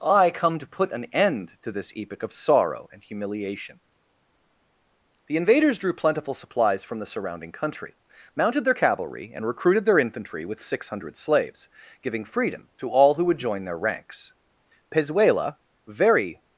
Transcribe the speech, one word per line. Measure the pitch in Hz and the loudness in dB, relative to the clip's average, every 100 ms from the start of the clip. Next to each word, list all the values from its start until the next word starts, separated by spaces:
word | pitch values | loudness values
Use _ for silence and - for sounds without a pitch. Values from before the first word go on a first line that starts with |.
I | 156 202 180 | 4 6 4
come | - 170 160 | 4 0 0
to | - | -8
put | - 190 | -2 -2
an | 120 - | -2 -4
end | 147 202 123 87 - | 0 2 0 -8 -12
to | - | -8
this | 101 92 | -8 -8
epoch | - 101 101 | -10 -10 -8
of | 107 | -6
sorrow | - - 135 87 69 - | -4 4 4 4 -2 -12
and | 104 | -20
humiliation." | - 104 101 104 98 101 - - _ _ _ _ _ _ _ _ _ _ _ _ _ _ _ | -14 -10 -6 -6 -6 -8 -12 -18 _ _ _ _ _ _ _ _ _ _ _ _ _ _ _
The | 156 | -2
invaders | 175 277 302 233 | 4 4 4 2
drew | 185 | -4
plentiful | 170 156 151 139 | 0 0 0 -6
supplies | 127 - - 107 98 | -8 -6 0 2 0
from | - 113 | -6 -8
the | |
surrounding | 101 - 95 85 82 | -8 -6 -6 -8 -12
country, | - 151 - 64 _ _ - - | -8 -6 -6 -14 _ _ -20 -12
mounted | - 196 269 | -2 0 0
their | 254 | -2
cavalry | 247 139 101 80 60 101 | 2 2 2 -4 -8 -12
and | 78 | -6
recruited | 110 123 175 202 | -6 2 2 4
their | 208 180 | 4 4
infantry | 117 113 101 82 | 4 -4 -10 -10
with | 85 110 | -8 -6
six | - - - | -6 -6 -6
hundred | 104 80 - | -8 -10 -8
slaves, | - 151 76 - - - - _ | 2 2 2 -8 -18 -20 -20 _
giving | 127 110 | -6 -6
freedom | 101 233 226 - _ - | -6 -4 -4 -6 _ -12
to | 127 | 0
all | 123 139 | 6 6
who | 147 | 6
would | 175 156 | 0 0
join | 123 98 | -2 -4
their | 92 85 | -6 -4
ranks. | 107 90 - - - _ _ _ _ _ _ | -4 -4 -12 -14 -14 _ _ _ _ _ _
Pezuela, | 156 147 165 208 95 76 - _ _ | -2 0 2 4 4 -2 -8 _ _
very | - 107 202 185 95 85 _ | -20 0 2 2 0 -10 _